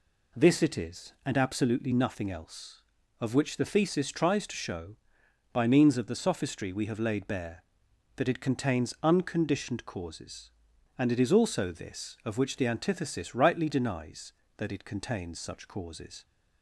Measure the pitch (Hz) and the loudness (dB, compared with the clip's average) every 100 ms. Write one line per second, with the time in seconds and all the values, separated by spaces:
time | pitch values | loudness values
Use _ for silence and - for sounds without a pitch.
0 | _ _ _ 117 165 165 156 - 82 87 | _ _ _ 4 6 6 0 0 -8 -10
1 | - _ 135 135 131 - 131 117 - 123 | -18 _ -2 2 2 2 2 2 2 0
2 | 127 - 101 85 80 - - - _ _ | 0 -2 -6 -6 -10 -16 -18 -20 _ _
3 | _ _ 113 127 156 - - 208 202 - | _ _ 2 2 2 -2 0 2 2 -2
4 | 139 - 165 208 - - - 85 85 110 | -4 0 2 2 -2 -8 -6 -8 -10 -18
5 | _ _ _ _ _ 123 117 139 151 123 | _ _ _ _ _ 0 6 8 8 6
6 | 104 120 185 170 147 - 98 95 107 107 | -4 -2 -2 0 -4 -4 -6 -2 -4 -2
7 | 113 104 98 98 85 85 _ _ _ _ | -2 -2 -2 -6 -6 -12 _ _ _ _
8 | _ - 127 120 - 117 139 123 120 - | _ -4 -2 0 -2 0 2 2 0 0
9 | 156 180 180 170 156 139 - 120 - - | 4 4 2 -2 0 0 -2 -8 -8 -10
10 | 85 - - - - _ _ _ _ - | -10 -12 -16 -18 -20 _ _ _ _ -4
11 | 120 120 123 202 233 - 92 87 95 - | 0 2 6 6 4 0 -4 -6 -14 -14
12 | - - 113 107 139 - 123 113 - 185 | -14 -10 -6 -2 -2 0 -2 0 -2 -4
13 | 147 - - 113 151 170 156 135 120 85 | -6 -8 -8 4 4 4 0 0 0 -4
14 | 80 - - _ _ - 104 98 - 101 | -10 -16 -18 _ _ -8 -6 -6 -8 -8
15 | - 110 85 80 - 85 - 107 85 78 | -4 -6 -6 -10 -10 -12 -10 -10 -10 -12
16 | - - _ _ _ _ | -16 -18 _ _ _ _